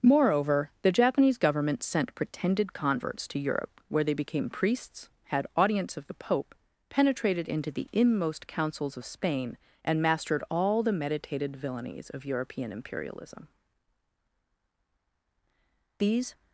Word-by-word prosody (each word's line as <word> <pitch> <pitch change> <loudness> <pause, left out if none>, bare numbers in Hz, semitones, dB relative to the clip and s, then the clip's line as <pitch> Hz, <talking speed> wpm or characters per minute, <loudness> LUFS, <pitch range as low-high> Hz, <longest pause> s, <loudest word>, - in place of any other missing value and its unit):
Moreover 150 - +6
the 190 - +6
Japanese 255 +5 +6
Government 150 -4 +2
sent - - -1
pretended 195 +3 -1
converts 140 -4 -2
to 140 - -4
Europe, 140 -1 -3
where 155 0 +2
they 150 0 0
became 150 +1 -3
priests, 225 +7 -2 0.2
had 140 -1 -1
audience 200 -1 +3
of - - -10
the - - -10
Pope, - - -3 0.3
penetrated 225 - +2
into 155 0 -2
the 145 - -6
inmost 205 -9 +2
councils 155 -4 -3
of 125 - -10
Spain, 135 - -3 0.3
and 160 0 +1
mastered 160 -2 +2
all 195 +7 +2
the 230 -1 +1
meditated 145 -4 -3
villainies 130 -3 -8
of 135 - -11
European 130 -3 -4
Imperialism. - - -10 2.5
These 225 +5 +1
155 Hz, 125 wpm, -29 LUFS, 145-205 Hz, 2.5 s, Moreover